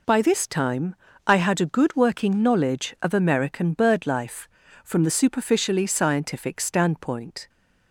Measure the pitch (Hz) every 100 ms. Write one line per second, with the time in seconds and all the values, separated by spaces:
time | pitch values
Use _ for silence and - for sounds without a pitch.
0 | - 220 220 392 - 170 131 127 175 -
1 | _ - - 196 180 185 175 - 311 277
2 | 240 - 208 202 233 220 135 131 - -
3 | 180 202 175 135 139 - 175 160 226 214
4 | - 127 120 - - _ _ - - 170
5 | 160 - 262 - - 220 - 190 190 -
6 | 160 143 147 - 131 - - 185 175 160
7 | - 120 117 - - _ _ _ _